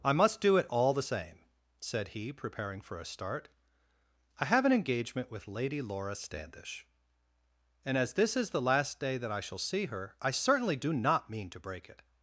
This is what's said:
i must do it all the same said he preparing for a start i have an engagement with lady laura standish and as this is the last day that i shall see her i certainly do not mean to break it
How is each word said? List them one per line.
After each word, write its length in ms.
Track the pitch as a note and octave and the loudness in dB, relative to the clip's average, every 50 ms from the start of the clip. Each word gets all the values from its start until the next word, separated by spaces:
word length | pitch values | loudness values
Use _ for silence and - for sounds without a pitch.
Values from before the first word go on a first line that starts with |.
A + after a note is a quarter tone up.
| - | 2
i 100 | C3+ C#3 | 2 4
must 280 | D#3 G3 A3 - - | 6 4 4 4 2
do 160 | - G3+ G3 | 4 4 4
it 80 | F#3 - | 4 2
all 260 | - A#2+ A#2+ B2 C3+ C3+ | 2 2 4 4 4 4
the 80 | C#3 | 2
same 400 | C3+ - B2+ G2+ E2 E2+ - - _ _ _ _ _ _ _ _ | -2 -2 -4 -4 -4 -8 -14 -20 _ _ _ _ _ _ _ _
said 280 | - - - A2 G#2 - | -10 -4 -4 -4 -4 -4
he 220 | - A2 G#2 B2 | -6 -8 -8 -8
preparing 500 | D3 - - A2 - - G#2 G2 G2 G2 | -8 -8 -10 -8 -6 -6 -6 -6 -8 -10
for 200 | - - G2+ E2+ | -10 -10 -10 -10
a 40 | E2 | -10
start 440 | - - - F#2+ F#2 A#2+ D3+ - - _ _ _ _ _ _ _ _ _ _ _ _ _ _ _ _ _ | -10 -10 -8 -6 -6 -6 -8 -8 -14 _ _ _ _ _ _ _ _ _ _ _ _ _ _ _ _ _
i 80 | - C#3+ | -6 2
have 200 | C3 G#3+ B3+ B3+ | 4 4 6 6
an 60 | C#4 | 6
engagement 580 | C4 A#3 F3+ - B2 A#2+ A#2 - - C3 B2 - | 4 4 4 2 0 0 0 -2 -4 -4 -4 -4
with 200 | A#2 G2+ - G#2 | -8 -10 -8 -8
lady 320 | G2 A2 B2+ C#3 D3+ D3 | -4 -2 -2 -2 -2 -4
laura 340 | C3 G#2 G2+ G2 G2 G2 G2+ | -4 -4 -4 -4 -4 -4 -6
standish 720 | - - - - D2+ D#2 D#2 - - - - - - - _ _ _ _ _ _ _ _ _ _ _ _ _ _ _ _ _ _ _ _ | -6 -8 -8 -8 -8 -10 -10 -14 -14 -14 -12 -14 -14 -16 _ _ _ _ _ _ _ _ _ _ _ _ _ _ _ _ _ _ _ _
and 140 | C#3 C3 | 0 2
as 160 | C3 B2+ A#2+ - | 2 2 2 2
this 240 | - A3 A3 - | 2 2 2 2
is 140 | C4 A#3 - | -2 -2 0
the 100 | - D3+ | -2 0
last 400 | B2 B2+ C3 C#3 C#3+ - - _ | 4 4 4 4 2 0 -6 _
day 160 | D3 C3+ C3 | -4 -4 -2
that 160 | B2+ A#2+ A2 G#2 | -2 -4 -4 -4
i 80 | G2+ | -4
shall 180 | - - F#2+ F#2+ | -6 -6 -8 -6
see 280 | - - - G3 G#3 | -6 -4 -2 -4 -4
her 280 | C3 A2+ F#2+ F#2+ - - _ | -4 -6 -8 -8 -10 -12 _
i 100 | - C3+ | -2 -2
certainly 460 | C3 - - - C#4+ C4+ B3 G#3 D3+ | 0 2 4 4 4 4 4 0 0
do 160 | B2 C3+ D3+ E3 | 0 0 0 0
not 360 | B2+ G#2+ C#3 D#3+ D3+ - - | 2 4 4 2 2 0 -4
mean 200 | A2 A2 G2+ F2+ | -8 -8 -8 -8
to 100 | - F2+ | -12 -12
break 300 | - F#2+ F#2 F2+ - - | -10 -10 -10 -10 -12 -18
it 120 | - - _ _ _ _ | -20 -20 _ _ _ _